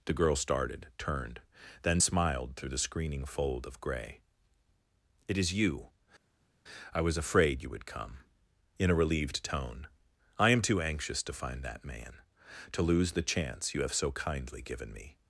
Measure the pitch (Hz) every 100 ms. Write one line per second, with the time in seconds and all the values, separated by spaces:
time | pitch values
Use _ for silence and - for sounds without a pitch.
0 | - 78 80 71 - 65 64 57 - -
1 | - 71 57 58 _ - - - 85 87
2 | - 90 85 65 64 64 65 64 - 82
3 | 80 69 67 - 71 62 60 - - 62
4 | 55 - _ _ _ _ _ _ _ _
5 | _ _ - 95 87 95 101 62 - _
6 | _ - _ _ _ _ - - - 82
7 | 82 78 - 95 78 65 62 55 - -
8 | 55 - _ _ _ _ _ - 92 85
9 | 80 80 73 - - 73 62 60 76 _
10 | _ _ _ - 113 123 107 98 80 76
11 | - - - - 64 64 62 55 69 57
12 | 57 - _ _ - - - - 85 85
13 | 87 87 82 - 69 - - 67 69 -
14 | 73 - - 71 64 - 62 60 57 52
15 | - _